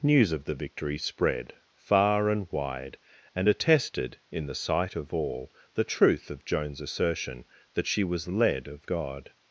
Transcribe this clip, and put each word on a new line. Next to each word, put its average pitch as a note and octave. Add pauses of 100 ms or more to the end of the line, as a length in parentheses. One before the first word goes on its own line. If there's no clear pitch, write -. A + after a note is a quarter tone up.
News C#3+
of D2
the D#2
victory D2
spread C2+ (220)
far G#2
and G#2
wide C2+ (380)
and F#2
attested G2+ (140)
in D#2+
the C2+
sight E2+
of D#2
all C2+ (220)
the A2+
truth -
of C#2+
Joan's D2+
assertion D2 (300)
that F2+
she -
was F2
led F2
of D2
God. C#2 (200)